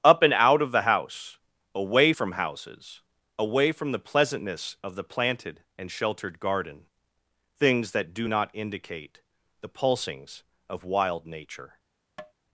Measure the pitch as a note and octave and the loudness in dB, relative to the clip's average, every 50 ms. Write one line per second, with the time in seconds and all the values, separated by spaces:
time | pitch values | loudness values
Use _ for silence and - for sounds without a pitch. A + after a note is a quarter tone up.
0 | - D3 E3+ E3 E3 D3+ B2+ G2 A#2 B2 D3 D3+ D3 B2+ A#2+ A2 G2 A#2 G#2+ F#2 | 10 8 8 8 6 4 6 6 6 6 6 4 2 2 0 2 4 4 2 2
1 | C2+ - - - - - - _ _ _ _ _ _ _ _ G2 G2 F#2+ A2 B2+ | 0 -6 -14 -18 -18 -18 -20 _ _ _ _ _ _ _ _ -6 -4 2 4 6
2 | D3 D#3+ D#3 - A#2+ F#2+ F2 F#2+ F2 D#2 C#2 - - - - - - - - - | 6 6 4 0 -2 -4 -2 -4 -4 -4 -6 -10 -16 -18 -18 -20 -20 -20 -20 -20
3 | _ _ _ _ _ _ _ - A2 G#2+ A2+ C3+ C#3+ D#3 D#3 - D#3+ C#3+ B2 G#2 | _ _ _ _ _ _ _ -4 -4 0 2 2 2 2 0 -2 -4 -4 -4 -6
4 | _ - - - D3 - C#3 G2+ - G2+ F2 D#2 - - - _ - G2 F2+ G2 | _ 0 2 2 2 2 0 -8 -6 -8 -8 -8 -10 -14 -14 _ -14 -10 -10 -10
5 | F2+ _ - - A#2+ B2 B2+ A#2+ - F2+ D#2 - _ _ _ - F#2+ F2+ - - | -12 _ -6 -4 -2 -2 -4 -6 -10 -16 -16 -16 _ _ _ -16 -14 -14 -8 -4
6 | A#2 G#2+ G#2 - - F#2+ D#2 - - F#2+ G2 F#2+ F2+ D#2+ D2 D#2+ _ _ _ _ | -4 -4 -4 -6 -10 -12 -12 -8 -4 -4 -2 -2 -4 -8 -12 -18 _ _ _ _
7 | _ _ _ _ _ _ _ _ _ _ _ _ D3 C3+ B2+ A#2+ A2+ G2+ - A2 | _ _ _ _ _ _ _ _ _ _ _ _ 2 2 2 2 -2 -2 -4 -4
8 | F#2+ E2 F2+ A2 A#2 A2 A2 G#2 G#2 - - G#2+ G#2+ G#2+ G2+ F#2 - - F2+ D#2+ | -4 -4 -6 -6 -4 -2 0 -2 -2 -2 -6 -10 -8 -8 -8 -10 -10 -12 -12 -12
9 | D2+ - _ - _ _ _ _ _ _ _ _ - - _ - C3+ C3 B2+ A#2 | -12 -16 _ -20 _ _ _ _ _ _ _ _ -18 -18 _ -2 0 0 0 0
10 | - F#2+ D2 C2+ C#2 - - - _ _ _ _ _ - F#2+ F2 - F#2 F#2+ G2 | -4 -8 -10 -12 -14 -18 -20 -20 _ _ _ _ _ -12 -12 -12 -6 -4 0 0
11 | F#2+ F#2 F2 E2+ D#2+ D#2+ E2 D#2 D2+ - - - B1+ - _ _ _ _ _ _ | 0 0 -2 -6 _ -12 -14 -14 -14 -16 -16 -18 -18 -20 _ _ _ _ _ _
12 | _ _ _ - - _ _ _ _ _ | _ _ _ -20 -20 _ _ _ _ _